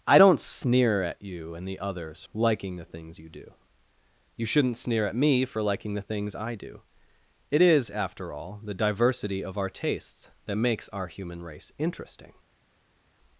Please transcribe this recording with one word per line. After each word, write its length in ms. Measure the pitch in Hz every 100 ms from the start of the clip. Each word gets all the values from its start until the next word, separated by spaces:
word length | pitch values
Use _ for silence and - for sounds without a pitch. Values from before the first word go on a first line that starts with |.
| -
I 100 |
don't 240 | 147 196 151
sneer 640 | - - 123 127 120 101
at 180 | 87 -
you 340 | 98 90 80
and 120 | 82 92
the 120 | 95
others 440 | 98 90 80 76 -
liking 420 | 107 113 110 95 90
the 80 |
things 360 | 82 85 80 82
you 100 | 80
do. 240 | 80 - - _ _ _ _ _ _ _ -
You 100 | 113
shouldn't 320 | 147 131 117
sneer 280 | 123 113 104
at 100 | 104
me 300 | 151 127 127
for 160 | 110
liking 320 | 104 101 107
the 80 | 101
things 320 | - 107 104
I 220 | 78 113 117
do. 260 | 65 - _ _ _ _ _ _ _
It 120 | 151
is, 280 | 180 156 117
after 420 | 104 95 - 87
all, 280 | 73 85 104
the 100 | 104
diversity 720 | 92 107 101 120 123 101 98
of 120 | 92 98
our 140 | 98
tastes 600 | - 156 95 - - - _ -
that 100 | 104
makes 320 | 123 - -
our 180 | 101 92
human 340 | - 90 85
race 300 | 85 76 - -
interesting." 560 | 160 - - - 80 _ _ _ _ _ _ _ _ _ _